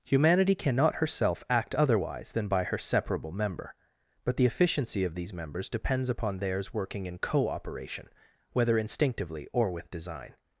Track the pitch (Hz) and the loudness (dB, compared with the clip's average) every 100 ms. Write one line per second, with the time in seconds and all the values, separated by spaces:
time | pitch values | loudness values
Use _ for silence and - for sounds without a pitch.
0 | - 135 156 180 185 190 143 123 151 - | 2 4 6 4 4 2 2 2 2 2
1 | 156 - 101 85 - 123 - - 147 107 | -2 2 0 0 0 0 0 2 4 4
2 | 80 69 - 113 104 95 90 104 - 117 | 0 -6 -4 -4 0 0 0 -2 2 0
3 | - 92 78 92 104 87 - - _ _ | 0 -4 -4 -2 -2 -4 -12 -18 _ _
4 | _ _ - 123 123 - 180 - 120 101 | _ _ -4 2 2 4 2 2 0 0
5 | 92 85 87 90 78 85 - 110 - 131 | 0 -2 -6 -6 -6 -6 -4 -2 0 0
6 | 127 123 107 95 95 95 98 107 95 104 | 0 -2 -2 -2 -2 -2 -2 -4 -4 -4
7 | 92 90 - 147 107 85 - 69 67 - | -6 -6 0 2 2 -2 -6 -8 -8 -10
8 | - _ _ _ _ 127 120 113 110 - | -12 _ _ _ _ 0 2 2 0 2
9 | 139 - 90 78 69 123 104 87 - 85 | 0 0 -6 -6 -2 0 0 -2 -8 -8
10 | 85 76 57 - _ _ | -6 -8 -12 -20 _ _